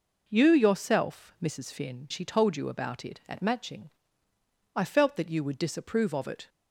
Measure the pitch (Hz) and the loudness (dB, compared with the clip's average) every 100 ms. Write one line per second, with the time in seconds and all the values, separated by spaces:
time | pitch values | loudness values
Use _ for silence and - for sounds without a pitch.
0 | _ _ _ 214 302 330 214 185 - 214 | _ _ _ 4 6 8 6 4 2 0
1 | - - - _ 160 - 131 - 135 123 | 0 -8 -20 _ -6 -6 -14 -10 -10 -10
2 | 139 - 180 220 220 147 135 123 123 - | -12 -10 -2 2 2 0 -8 -6 -8 -8
3 | - - - - 180 247 - 196 165 _ | -14 -16 -14 -6 -4 -4 -8 -16 -18 _
4 | _ _ _ _ _ _ _ - 180 - | _ _ _ _ _ _ _ -4 0 4
5 | 285 220 160 160 143 139 165 - - 226 | 2 0 -4 -4 -4 -4 -6 -6 -4 -2
6 | 214 147 - - - _ _ | 0 -2 -8 -12 -16 _ _